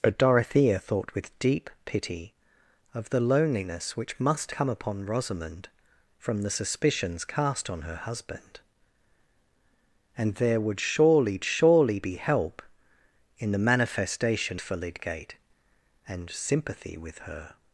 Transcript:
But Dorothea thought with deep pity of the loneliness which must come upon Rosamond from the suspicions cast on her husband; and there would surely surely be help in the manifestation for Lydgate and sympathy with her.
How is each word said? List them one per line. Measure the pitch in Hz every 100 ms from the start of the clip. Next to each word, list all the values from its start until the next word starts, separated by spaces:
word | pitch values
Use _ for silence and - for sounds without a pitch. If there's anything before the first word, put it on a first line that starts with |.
But | 110 -
Dorothea | 131 123 110 143 135 95
thought | - 101 -
with | 101 - _
deep | 127 147 - _
pity | - 104 - 85 87 _ _ _ _ _ _
of | 120 110
the | 131
loneliness | 120 139 160 113 92 85 -
which | - 117 -
must | 127 151 -
come | - 139
upon | 113 - 101
Rosamond | 98 117 - 92 80 85 - _ _ _ _ _
from | - 104
the | 101
suspicions | - 104 - 151 - 90 85 -
cast | - 147 135 -
on | 87
her | 78 85
husband; | - 117 - - _ - _ _ _ _ _ _ _ _ _ _ _ _ _ _ _ -
and | 110 98
there | 120 113
would | 107 98
surely | - - 160 156 110 95
surely | - - 160 170 131 101
be | 95 90
help | - 139 80 - - _ _ _ _ _ _ _
in | 107
the | 101
manifestation | 110 123 117 - 95 - 117 110 - 90
for | - 90
Lydgate | 87 85 85 82 78 - _ _ _ _ _ _ -
and | 90 87
sympathy | - - 147 - - - 82
with | 80 -
her. | - 80 78 - _